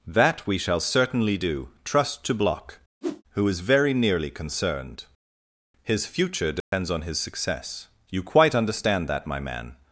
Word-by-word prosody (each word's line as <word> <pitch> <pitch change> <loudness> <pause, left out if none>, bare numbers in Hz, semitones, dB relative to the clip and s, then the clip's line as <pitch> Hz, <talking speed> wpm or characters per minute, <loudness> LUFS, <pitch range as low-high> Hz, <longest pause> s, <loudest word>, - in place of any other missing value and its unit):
"That - - +4
we 100 -2 +1
shall 90 -1 0
certainly 120 +1 +2
do. 75 -8 -3
Trust 145 0 +1
to 130 - 0
Block, 105 -3 -2 0.5
who 100 0 +1
is 95 -3 0
very 135 +10 +4
nearly 95 - +2
concerned. 70 -3 -5 0.8
His 110 -2 0
future 180 - -1
depends 90 +3 -3
on 80 -3 -2
his 80 -2 -4
success. 95 - -4 0.2
You 95 0 -3
quite 155 - +6
understand 110 -5 +1
that, 70 0 -3
my 70 -2 -4
man?" 65 -2 -8
95 Hz, 150 wpm, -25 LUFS, 80-120 Hz, 0.8 s, quite